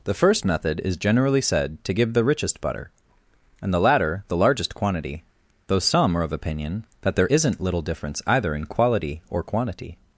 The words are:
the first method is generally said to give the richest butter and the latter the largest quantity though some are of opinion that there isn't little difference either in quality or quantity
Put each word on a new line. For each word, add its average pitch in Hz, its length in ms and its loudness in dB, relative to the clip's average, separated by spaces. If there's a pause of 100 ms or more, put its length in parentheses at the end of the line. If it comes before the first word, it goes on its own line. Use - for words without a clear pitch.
the 98 100 -2
first 196 300 2
method 82 400 0
is 92 140 -2
generally 131 440 2
said 78 420 -2
to 98 100 -4
give 113 200 0
the 117 100 2
richest - 360 -2
butter - 300 -6 (720)
and 98 120 -2
the 87 60 2
latter 98 480 4
the 87 100 -2
largest 117 360 2
quantity 76 520 -4 (420)
though 95 120 2
some 110 380 2
are 85 60 2
of 76 100 -2
opinion 78 520 -6 (160)
that 95 140 0
there 92 120 4
isn't 147 360 2
little 87 200 0
difference 76 440 -6
either 98 300 0
in 76 100 -4
quality 85 640 -2
or - 140 -4
quantity 104 560 -6 (180)